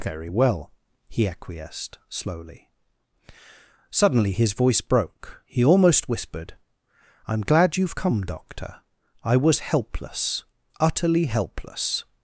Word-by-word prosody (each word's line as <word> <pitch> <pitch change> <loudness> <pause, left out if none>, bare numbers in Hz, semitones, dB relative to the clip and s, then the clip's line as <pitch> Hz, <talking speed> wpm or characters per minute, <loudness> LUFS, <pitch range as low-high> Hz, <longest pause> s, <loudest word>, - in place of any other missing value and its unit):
"Very 80 +2 -8
well," 110 - 0 0.4
he 110 -3 -1
acquiesced, 85 -3 -10
slowly. 85 -2 -7 1.2
Suddenly 110 -5 +3
his 110 +1 +1
voice 125 -3 +4
broke. 115 -6 -3
He 125 -2 -1
almost 175 +1 +6
whispered: 80 -8 -5 0.7
"I'm 110 0 -3
glad 160 - +3
you've 185 -2 -2
come, 110 - -2
doctor... - - -12 0.5
I 125 +2 +4
was 155 +3 +4
helpless - - -2 0.4
utterly 165 +1 +2
helpless." 110 - -2
115 Hz, 110 wpm, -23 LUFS, -, 1.2 s, almost